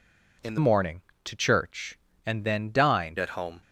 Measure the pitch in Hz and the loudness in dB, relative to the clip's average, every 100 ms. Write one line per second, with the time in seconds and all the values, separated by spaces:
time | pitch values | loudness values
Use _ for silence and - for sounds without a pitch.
0 | _ _ _ _ 113 110 143 101 87 90 | _ _ _ _ -6 0 4 4 2 -8
1 | _ _ - - - 107 - - - - | _ _ -16 -4 2 2 2 -12 -14 -16
2 | _ _ - 110 107 107 107 120 147 107 | _ _ -6 -4 -2 -2 0 2 4 2
3 | 82 82 90 - 85 87 _ | -2 -6 -6 -6 -8 -10 _